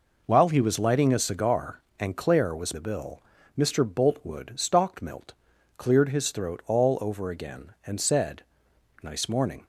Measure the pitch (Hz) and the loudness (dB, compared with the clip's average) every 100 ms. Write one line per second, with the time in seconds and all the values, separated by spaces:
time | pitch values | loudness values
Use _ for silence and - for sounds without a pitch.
0 | _ _ - - 170 151 110 101 110 127 | _ _ 4 6 6 4 2 2 2 4
1 | 139 123 - 90 107 113 - - _ - | 4 4 0 0 0 0 -2 -14 _ -6
2 | 98 92 - 170 98 80 - 78 101 98 | -6 -2 2 2 2 -4 -8 -8 -6 -6
3 | 69 - _ _ _ - 143 - 117 92 | -8 -14 _ _ _ -2 0 2 0 2
4 | 131 - - 76 - 123 - 175 185 - | 0 0 -12 -12 -12 -8 2 2 2 -6
5 | 82 67 - - _ _ _ - 123 127 | -10 -10 -16 -20 _ _ _ -8 4 4
6 | 143 143 - - 90 85 - 117 127 131 | 4 0 -4 -4 -6 -8 -2 2 2 0
7 | 104 98 92 82 80 64 71 _ - 101 | -4 -6 -8 -8 -10 -12 -18 _ -10 -6
8 | - 147 82 71 _ _ _ _ _ _ | 0 0 -2 -8 _ _ _ _ _ _
9 | 80 76 - 120 120 69 | -12 -8 -4 0 -2 -4